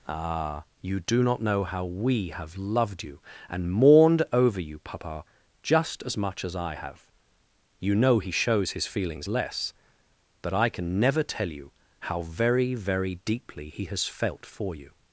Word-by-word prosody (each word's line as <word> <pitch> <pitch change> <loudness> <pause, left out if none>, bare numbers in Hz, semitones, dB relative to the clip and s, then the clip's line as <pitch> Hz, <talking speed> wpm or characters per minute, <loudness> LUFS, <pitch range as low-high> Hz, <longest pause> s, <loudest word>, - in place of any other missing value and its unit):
Ah, 80 -1 -5 0.2
you 95 +1 -3
do 115 +8 +2
not 125 -1 +1
know 105 -3 +1
how 90 0 -5
we 100 +2 -1
have 80 +2 -10
loved 100 -1 -1
you 70 -1 -13 0.3
and 90 0 -4
mourned 155 - +9
over 125 -5 +4
you, 75 -3 -8
papa 80 0 -10 0.4
just 160 +1 +2
as 125 - -3
much 100 -2 -3
as 90 -1 -6
I 85 -3 -4
have. 70 -2 -11 0.8
You 100 +3 0
know 120 +3 +5
he 95 -3 -4
shows 100 0 +2
his - - -2
feelings 80 -6 -5
less, - - -2 0.7
but - - -5
I - - +3
can 90 +3 -3
never 135 +6 +4
tell 110 -10 -3
you 70 -3 -13 0.3
how 85 -1 -4
very, 120 +10 +1
very 95 -4 -2
deeply 110 -9 -5
he - - -8
has - - -1
felt - - -4
for 95 -3 -7
you. 70 -3 -15
95 Hz, 170 wpm, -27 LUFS, 85-115 Hz, 0.8 s, mourned